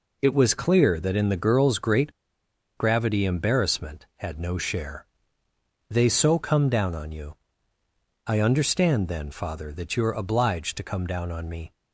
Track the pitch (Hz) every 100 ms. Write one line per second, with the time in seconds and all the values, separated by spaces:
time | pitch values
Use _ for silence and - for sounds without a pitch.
0 | _ _ 139 139 120 - - 185 127 82
1 | 92 98 101 95 107 127 139 107 - 110
2 | 147 _ _ _ _ _ _ _ 110 117
3 | 113 101 95 90 104 131 95 - 76 73
4 | - _ 90 76 87 87 - 90 73 73
5 | _ _ _ _ _ _ _ _ _ 113
6 | 120 - 151 165 - 151 139 117 95 80
7 | 78 78 73 - _ _ _ _ _ _
8 | _ _ - 107 107 131 147 - 175 127
9 | 85 82 73 - 82 78 76 78 85 -
10 | 113 110 95 110 120 87 - - - 95
11 | 90 90 87 82 82 82 80 _ _